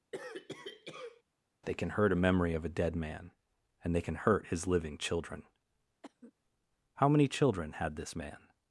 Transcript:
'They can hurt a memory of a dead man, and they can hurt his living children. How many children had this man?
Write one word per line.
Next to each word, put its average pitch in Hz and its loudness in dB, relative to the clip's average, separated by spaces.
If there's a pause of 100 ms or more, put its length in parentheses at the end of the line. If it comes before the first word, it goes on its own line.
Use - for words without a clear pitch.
(1600)
'They 95 -4
can 87 -4
hurt 104 4
a 87 4
memory 90 4
of 78 -4
a 85 -4
dead 82 0
man, 82 -6 (520)
and 87 0
they 85 4
can 82 -4
hurt - 2
his 87 -4
living 80 0
children. 82 -4 (1500)
How 143 4
many 147 6
children 92 0
had 76 -4
this 85 -10
man? 73 -8 (320)